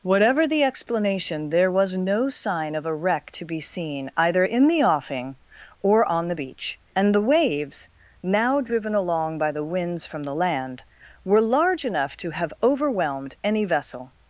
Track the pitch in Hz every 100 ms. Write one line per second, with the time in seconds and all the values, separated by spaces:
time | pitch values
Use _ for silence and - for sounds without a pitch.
0 | 185 196 220 269 320 311 269 - - 233
1 | 202 190 - 156 151 165 185 185 196 185
2 | 185 208 269 - 220 170 156 156 160 156
3 | 180 156 - - 160 160 - 185 160 139
4 | 135 - 170 180 185 240 285 330 220 151
5 | - 131 131 135 _ - - - 196 214
6 | 226 170 170 170 135 - - - _ 190
7 | 202 208 214 311 285 147 143 - - _
8 | - _ 180 202 240 277 233 226 214 208
9 | 180 165 160 160 156 147 151 180 175 170
10 | - 156 143 147 180 143 131 127 - _
11 | - - 185 208 220 262 349 349 262 165
12 | 139 - 175 151 165 - 240 277 294 208
13 | 156 135 139 - 208 214 202 151 - 127
14 | 127 _